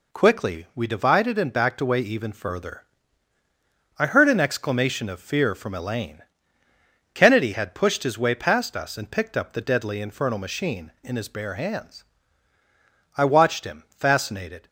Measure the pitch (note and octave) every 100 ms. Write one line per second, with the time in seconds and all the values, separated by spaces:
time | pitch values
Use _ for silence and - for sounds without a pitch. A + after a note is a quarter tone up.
0 | _ - G3+ A3+ G#2 E2 E2 - A#2 A2
1 | B2+ E3+ A3 G#3+ D#3 A#2 B2 - B2+ B2
2 | G#2+ G#2+ A2+ - G2 F2+ F2 - _ _
3 | _ _ _ _ _ _ _ _ _ -
4 | C#3+ C4 D4 A3+ C#3 - - B2 C3 -
5 | G#2+ F2+ - C#3+ C3 F#2 G#2+ F#2+ F2+ A#2
6 | F2 D#2+ _ _ _ _ _ _ _ _
7 | _ - G3+ B3 B2 F#2+ G2+ - G3+ -
8 | C3 A2 A#2+ A#2+ - A3+ A#3+ F#2+ D#2+ -
9 | G#2 - A3 - - - A2+ B2 G#2+ G#2
10 | G#2 - C3+ G#2+ F#2+ - F#3 F#2+ D#2+ _
11 | - B2 G#2 G#2+ G#2+ F#2+ F3+ G#3+ - -
12 | _ _ _ _ _ _ _ _ _ _
13 | _ - C#3 D3+ D#3+ - F#2+ D#2 _ _
14 | C#3 C#3 - G2+ F2 E2+ _